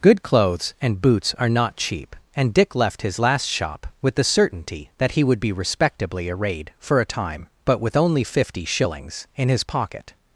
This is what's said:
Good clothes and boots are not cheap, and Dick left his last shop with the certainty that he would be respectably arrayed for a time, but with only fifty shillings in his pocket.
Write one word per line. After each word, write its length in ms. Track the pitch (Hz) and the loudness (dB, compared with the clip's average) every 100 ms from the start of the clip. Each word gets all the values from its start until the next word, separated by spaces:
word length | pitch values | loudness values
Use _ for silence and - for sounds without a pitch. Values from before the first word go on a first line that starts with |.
Good 220 | 190 214 | 8 6
clothes 500 | - 120 98 87 - - | 4 4 4 0 -6 -4
and 180 | 127 98 | -2 2
boots 360 | 131 107 - - | 4 4 0 -2
are 120 | 120 | 0
not 280 | 117 120 - | 0 -2 -4
cheap, 380 | - 87 - - _ | -6 -6 -10 -20 _
and 200 | - 127 | -2 2
Dick 180 | 104 202 | 2 2
left 300 | 123 107 - | 2 0 0
his 160 | 104 90 | -6 0
last 260 | 120 139 | 0 2
shop 400 | - - 80 76 - _ | -2 -4 -6 -8 -14 _
with 140 | 135 | -2
the 80 | - | 0
certainty 640 | 131 - 208 87 82 - - _ | 0 2 2 0 -10 -12 -12 _
that 140 | 131 | 0
he 120 | 160 | 2
would 160 | 135 113 | 2 2
be 120 | 110 | 0
respectably 760 | 95 92 - 156 - 92 92 87 | -2 -6 0 -2 0 -6 -4 -6
arrayed 440 | 90 104 82 76 _ | -4 -4 -4 -10 _
for 200 | - 135 | 0 0
a 60 | |
time, 440 | 110 - 90 76 - _ | 0 -4 -6 -8 -14 _
but 140 | - 117 | -2 0
with 160 | 113 | 2
only 280 | 143 170 151 | 2 2 2
fifty 420 | 110 143 127 95 | 0 -2 -2 -4
shillings 600 | 82 - 101 73 - - - | -6 -2 -2 -4 -12 -14 -14
in 140 | - 127 | -4 0
his 140 | 123 | 0
pocket. 520 | - 143 107 - - _ _ | -2 -6 -6 -10 -18 _ _